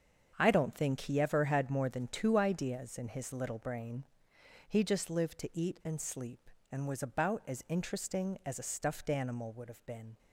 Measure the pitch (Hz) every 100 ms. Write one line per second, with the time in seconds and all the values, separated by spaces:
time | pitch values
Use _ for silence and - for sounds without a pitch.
0 | _ _ _ - 185 202 131 - 147 135
1 | - 143 151 151 147 143 131 139 131 127
2 | 123 - 220 220 196 175 135 123 127 -
3 | 120 135 123 131 123 113 131 120 117 120
4 | - _ _ _ - - - 208 196 196
5 | - 165 165 - - 165 175 - 160 156
6 | - - 123 120 - - _ 135 139 135
7 | 127 - 170 226 - 127 - 170 - -
8 | - 190 190 190 - 127 - - 147 -
9 | - 139 127 120 113 113 120 117 - 117
10 | 113 113 _